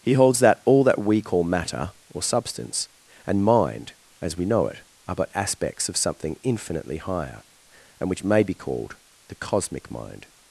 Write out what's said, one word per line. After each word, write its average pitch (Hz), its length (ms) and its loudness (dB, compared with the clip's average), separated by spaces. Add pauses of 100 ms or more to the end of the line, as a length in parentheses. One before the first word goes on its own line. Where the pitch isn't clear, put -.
He 123 120 0
holds 131 260 6
that 117 260 6
all 135 180 6
that 127 160 4
we 107 220 2
call 90 220 0
Matter 85 500 -4 (160)
(or 87 140 -8
Substance) - 680 -4 (380)
and 98 180 2
Mind 76 480 2 (260)
(as 82 160 -6
we 87 100 -4
know 101 200 2
it) - 140 -8 (280)
are 92 60 -6
but 92 220 -4
aspects - 540 -4
of 90 80 -6
something - 440 -4
infinitely 82 560 -6
higher, 76 460 -8 (560)
and 92 100 -4
which 92 140 -4
may 104 180 4
be 95 140 0
called 60 420 -8 (300)
the - 80 -16
"Cosmic - 560 -4
Mind." 50 340 -12 (240)